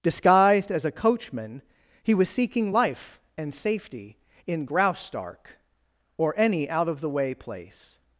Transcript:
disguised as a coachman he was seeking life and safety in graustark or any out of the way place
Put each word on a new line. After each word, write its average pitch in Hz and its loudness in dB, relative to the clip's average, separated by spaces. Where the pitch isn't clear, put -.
disguised 190 4
as 170 -2
a 160 -2
coachman 135 -2
he 220 2
was 185 4
seeking 226 -2
life 202 -2
and 147 -8
safety 127 -6
in 160 -4
graustark 139 -4
or 156 0
any 202 2
out 165 0
of 151 -4
the 156 -4
way 139 -2
place 98 -14